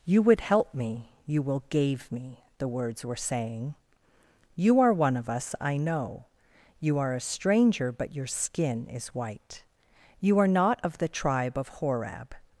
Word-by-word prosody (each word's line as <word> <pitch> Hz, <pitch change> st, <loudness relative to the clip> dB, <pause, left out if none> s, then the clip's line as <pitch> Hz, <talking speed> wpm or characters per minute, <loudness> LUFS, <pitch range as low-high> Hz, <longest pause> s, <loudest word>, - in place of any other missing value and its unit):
"You 195 Hz, +5 st, +6 dB
would 230 Hz, -2 st, +7 dB
help 205 Hz, +3 st, +2 dB
me, 115 Hz, -3 st, -6 dB
you 150 Hz, 0 st, 0 dB
will 135 Hz, -1 st, -3 dB
gave 140 Hz, -4 st, 0 dB
me," 120 Hz, 0 st, -10 dB
the 135 Hz, -, -4 dB
words 120 Hz, -2 st, -5 dB
were 120 Hz, 0 st, -5 dB
saying. 120 Hz, +3 st, -5 dB, 0.8 s
"You 230 Hz, +9 st, +5 dB
are 245 Hz, -3 st, +7 dB
one 150 Hz, -9 st, +2 dB
of 120 Hz, -2 st, -6 dB
us, 120 Hz, +3 st, -4 dB
I 145 Hz, 0 st, -1 dB
know. 150 Hz, -4 st, -3 dB, 0.5 s
You 150 Hz, -2 st, +1 dB
are 135 Hz, -2 st, 0 dB
a 125 Hz, -, -3 dB
stranger, 200 Hz, -, +3 dB
but 125 Hz, +6 st, -7 dB
your 135 Hz, -2 st, -6 dB
skin 125 Hz, -1 st, -2 dB
is 125 Hz, -2 st, -9 dB
white; 120 Hz, -4 st, -10 dB, 0.6 s
you 205 Hz, +1 st, +4 dB
are 200 Hz, -, +6 dB
not 190 Hz, +5 st, +4 dB
of 170 Hz, -3 st, -4 dB
the 165 Hz, -, -1 dB
tribe 130 Hz, -5 st, -2 dB
of 135 Hz, -1 st, -4 dB
Horab." 130 Hz, -7 st, -5 dB
140 Hz, 170 wpm, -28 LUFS, 125-170 Hz, 0.8 s, would